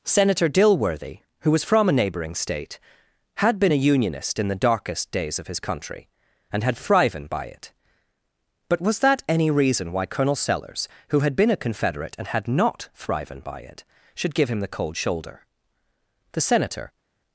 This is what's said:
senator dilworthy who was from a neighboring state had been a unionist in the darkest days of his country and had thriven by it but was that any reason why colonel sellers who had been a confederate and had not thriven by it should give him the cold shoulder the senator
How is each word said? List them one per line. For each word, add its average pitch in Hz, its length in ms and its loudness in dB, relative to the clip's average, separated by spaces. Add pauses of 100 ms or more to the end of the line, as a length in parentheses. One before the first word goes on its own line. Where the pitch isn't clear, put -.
senator 196 460 2
dilworthy 127 680 2 (220)
who 156 100 2
was 156 120 2
from 214 240 4
a 170 60 4
neighboring 87 400 0
state - 460 -6 (580)
had 208 220 0
been 180 140 4
a 139 120 2
unionist 120 560 2
in 104 80 0
the 98 80 0
darkest 107 560 -2
days 82 280 -4
of 80 80 -10
his 87 120 -8
country - 480 -8 (440)
and 107 120 0
had 123 140 0
thriven 117 500 2
by 73 180 -6
it - 280 -18 (960)
but 175 120 0
was 208 180 0
that 269 300 2
any 160 200 4
reason 131 440 2
why 92 120 0
colonel 139 300 0
sellers - 540 -4 (200)
who 143 120 2
had 143 160 0
been 220 140 4
a 202 60 2
confederate 85 600 -4
and 104 80 -8
had 110 220 -4
not 165 440 0
thriven 76 460 -6
by 67 220 -10
it - 240 -18 (280)
should - 220 -4
give 139 140 2
him 113 100 -2
the 98 80 -2
cold 82 300 -6
shoulder - 500 -6 (880)
the 160 80 -2
senator 123 500 -2 (440)